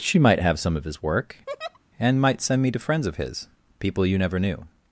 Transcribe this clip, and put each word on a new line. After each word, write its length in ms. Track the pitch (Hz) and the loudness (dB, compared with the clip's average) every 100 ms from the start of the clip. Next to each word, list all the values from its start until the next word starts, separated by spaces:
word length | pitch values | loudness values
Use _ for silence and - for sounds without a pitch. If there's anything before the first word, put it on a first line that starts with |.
She 160 | - 185 | 2 4
might 220 | 131 92 | 6 4
have 200 | 85 80 | 2 0
some 160 | 90 | -2
of 80 | 80 | -2
his 200 | 78 73 | -4 -6
work, 340 | 78 92 - - - 571 640 _ _ - | -2 -2 -4 -16 -14 -12 -12 _ _ -2
and 220 | 120 131 | 0 2
might 180 | 135 - | 2 0
send 220 | - 131 | 0 0
me 100 | 131 | 0
to 60 | 120 | -2
friends 280 | - 160 107 | -4 -2 -2
of 100 | 78 | -4
his, 320 | 65 - - _ _ _ | -8 -8 -16 _ _ _
people 260 | 98 95 92 | -4 0 2
you 120 | 95 | 2
never 220 | 92 90 | 0 0
knew. 260 | 98 80 80 _ _ | -2 -4 -10 _ _